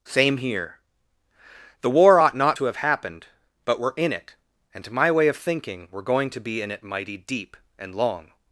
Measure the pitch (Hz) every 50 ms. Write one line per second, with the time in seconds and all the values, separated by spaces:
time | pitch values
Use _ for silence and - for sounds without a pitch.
0 | _ - - 131 135 139 139 127 127 127 110 95 85 82 - _ _ _ _ _
1 | _ _ _ _ _ _ _ _ - - - - - - _ _ - 127 127 156
2 | 185 196 190 175 156 147 123 131 139 151 - - 139 120 113 - - 151 143 -
3 | - 92 82 82 - - _ _ _ _ _ _ _ - 120 - 120 127 - 156
4 | 165 160 110 87 _ - - _ _ _ _ _ _ _ _ - - 101 113 127
5 | 147 170 165 160 156 151 - - - 175 170 156 - 113 95 90 87 _ - 98
6 | 98 113 127 135 139 131 - 123 104 117 110 110 104 104 101 - - 98 98 98
7 | 98 101 101 98 92 - 131 117 95 _ - - _ _ _ - 98 92 92 101
8 | 120 117 98 85 80 _ _ _ _ _